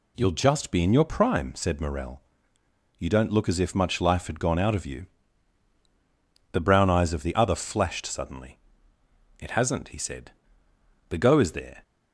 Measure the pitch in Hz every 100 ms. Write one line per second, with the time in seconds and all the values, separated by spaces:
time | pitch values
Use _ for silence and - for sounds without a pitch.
0 | _ - 104 80 131 147 - 90 87 123
1 | 160 - 233 151 65 - 92 76 76 69
2 | 64 64 _ _ _ _ _ _ _ _
3 | 85 104 107 107 107 87 90 98 90 -
4 | 87 90 - 78 87 82 101 104 71 64
5 | 92 _ _ _ _ _ _ _ _ _
6 | _ _ _ _ _ 95 85 98 95 87
7 | 87 80 87 110 110 85 - 107 92 -
8 | - - 67 65 64 _ _ _ _ _
9 | _ _ _ _ - - 127 139 - 76
10 | - 64 62 _ _ _ _ _ _ _
11 | _ 87 120 151 90 71 64 65 _ _
12 | _